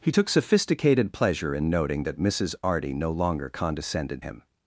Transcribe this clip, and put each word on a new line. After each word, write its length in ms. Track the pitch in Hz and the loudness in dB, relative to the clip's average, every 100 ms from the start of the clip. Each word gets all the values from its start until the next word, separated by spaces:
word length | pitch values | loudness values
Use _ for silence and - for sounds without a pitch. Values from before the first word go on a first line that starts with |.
He 100 | - | 2
took 200 | 202 202 | 2 2
sophisticated 840 | 165 - 208 - 156 147 127 101 | 0 4 2 2 2 4 4 2
pleasure 400 | - 110 80 78 | 0 0 0 -2
in 160 | 71 80 | 0 2
noting 360 | 85 73 73 | 2 0 0
that 160 | 73 73 | -4 0
Missus 340 | 98 - 92 - | 0 0 -4 -2
Arty 300 | 92 85 71 | -2 -2 -2
no 180 | 67 80 | -4 -2
longer 380 | 82 87 78 67 | 0 0 -2 -6
condescended 760 | - 85 76 - 85 69 69 | -4 -4 -4 -4 -6 -4 -8
him. 240 | 65 57 _ _ | -10 -14 _ _